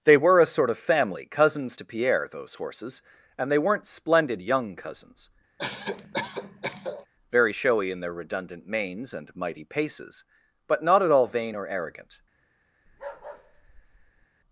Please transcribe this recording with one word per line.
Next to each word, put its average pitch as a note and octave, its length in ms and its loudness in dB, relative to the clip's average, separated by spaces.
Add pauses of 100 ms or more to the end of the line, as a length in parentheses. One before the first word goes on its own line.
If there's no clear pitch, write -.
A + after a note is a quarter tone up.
They D3 140 10
were F3 220 6
a E3 60 8
sort C#3 240 0
of A2+ 100 -4
family G2+ 460 0
cousins D3 520 0
to G#2 100 -14
Pierre, A2 460 0
those C#2 240 -14
horses; F2+ 460 -10 (360)
and C3 140 -4
they D3 80 4
weren't F#3+ 280 0
splendid D#3 540 2
young A2 340 -2
cousins; - 560 -14 (2000)
very A#2+ 220 4
showy G#2 400 0
in F2+ 80 -8
their F2 140 -6
redundant E2+ 520 -10
manes G#2 480 -6
and D#2 220 -12
mighty E2+ 280 -6
paces, - 600 -6 (420)
but D3+ 160 0
not F#3 200 4
at E3+ 100 2
all C3 160 6
vain A2+ 280 -4
or G2 140 -8
arrogant. E2+ 520 -8 (2250)